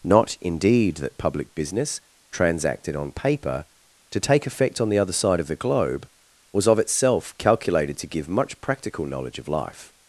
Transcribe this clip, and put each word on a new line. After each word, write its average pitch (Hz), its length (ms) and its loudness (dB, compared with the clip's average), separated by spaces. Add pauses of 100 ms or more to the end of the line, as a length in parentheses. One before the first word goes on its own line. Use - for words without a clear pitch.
Not, 101 380 2
indeed, 90 560 2
that 71 200 -8
public 73 380 -6
business 92 460 -6 (300)
transacted 80 640 -2
on 73 160 -6
paper, 76 540 -4 (460)
to - 80 -2
take 139 280 2
effect - 340 -2
on 113 80 2
the 104 100 4
other 95 140 2
side 92 260 2
of 78 80 -4
the 78 80 -4
globe, 98 520 -2 (440)
was 101 160 2
of 110 120 8
itself - 580 0
calculated 82 600 2
to - 100 -10
give 76 200 -4
much 101 340 -2
practical - 440 -4
knowledge 65 340 -8
of 71 80 -12
life. 73 460 -6 (160)